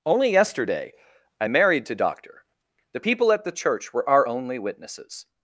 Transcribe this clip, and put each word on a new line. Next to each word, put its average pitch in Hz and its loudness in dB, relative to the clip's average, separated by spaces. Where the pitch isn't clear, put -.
Only 233 2
yesterday, 113 0
I 107 -2
married 143 2
to 120 -6
Doctor. 92 -6
The 127 -8
people 233 2
at 208 0
the 175 -6
church - -4
were 120 -2
our 139 4
only 127 -6
witnesses. - -12